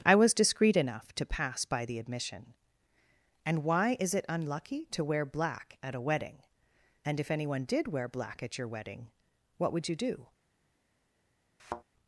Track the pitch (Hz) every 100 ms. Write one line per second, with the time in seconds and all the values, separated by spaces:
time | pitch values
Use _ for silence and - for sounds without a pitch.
0 | 175 202 226 - 208 - 220 185 131 110
1 | - - 147 - 139 120 - 127 120 117
2 | 113 123 - 104 113 - _ _ _ _
3 | _ _ _ _ 156 160 151 170 226 -
4 | 185 196 - 165 151 147 - 277 320 -
5 | 147 151 143 147 165 120 - - 131 127
6 | 127 151 - - _ _ _ _ _ _
7 | 147 151 143 156 151 135 127 269 285 143
8 | 120 127 107 - 123 - 117 113 107 104
9 | 117 _ _ _ _ _ 170 165 160 160
10 | 254 165 - _ _ _ _ _ _ _
11 | _ _ _ _ _ _ - - _ _